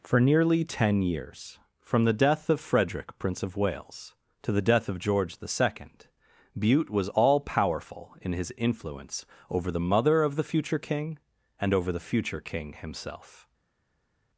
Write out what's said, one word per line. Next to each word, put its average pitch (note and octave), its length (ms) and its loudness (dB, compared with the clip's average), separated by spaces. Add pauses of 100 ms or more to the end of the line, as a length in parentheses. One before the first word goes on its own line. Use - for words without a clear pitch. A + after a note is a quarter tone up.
For - 180 2
nearly E3 460 4
ten G#2 380 2
years, - 560 -6 (200)
from A#2 260 2
the A2+ 80 4
death C#3 360 2
of D3+ 100 2
Frederick, - 600 -2
Prince F#2 240 -2
of F#2+ 120 -8
Wales, F#2 600 -4 (260)
to - 100 -4
the G2+ 100 2
death A2+ 280 2
of F#2+ 80 -4
George G2 400 0
the - 100 -14
Second, - 600 -4 (500)
Bute A#2+ 320 2
was G2+ 180 0
all C3+ 340 2
powerful E2+ 800 -2
in F#2 120 -4
his F2 240 -4
influence D#2+ 680 -4 (260)
over F2+ 200 -2
the E2+ 80 -4
mother A#2+ 440 2
of C#3+ 140 -2
the D3+ 80 -2
future D#3 340 -2
King D3+ 400 -6 (400)
and G2 140 0
over F2+ 180 0
the E2+ 80 -4
future - 420 -4
King D2+ 320 -8
himself. - 760 -14 (920)